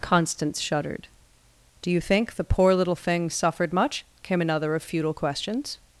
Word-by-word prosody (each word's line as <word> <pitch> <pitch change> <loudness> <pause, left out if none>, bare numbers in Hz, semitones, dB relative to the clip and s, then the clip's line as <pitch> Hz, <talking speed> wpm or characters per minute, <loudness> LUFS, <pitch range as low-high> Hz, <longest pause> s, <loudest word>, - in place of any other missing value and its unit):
"Constance 160 -3 +1
shuddered. 150 -2 -3 0.7
'Do 180 - -1
you 175 -1 +2
think 200 +7 +2
the 185 - -3
poor 185 +2 +5
little 185 -1 +2
thing 170 +1 -1
suffered 165 +2 0
much?' 190 +11 +1 0.2
came 185 -3 0
another 155 -2 0
of 160 - -1
futile 155 -1 -2
questions. 195 - -3
170 Hz, 160 wpm, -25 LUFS, 155-185 Hz, 0.7 s, poor